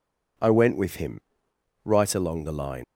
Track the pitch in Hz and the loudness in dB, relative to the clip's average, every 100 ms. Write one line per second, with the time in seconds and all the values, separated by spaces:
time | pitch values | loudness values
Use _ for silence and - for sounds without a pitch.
0 | _ _ _ _ 113 110 120 85 90 - | _ _ _ _ 2 6 4 2 -4 -4
1 | 73 52 _ _ _ _ _ _ 101 104 | -10 -10 _ _ _ _ _ _ 0 2
2 | 101 98 87 82 78 76 69 65 60 | 2 -2 -2 -4 -6 -6 -6 -8 -12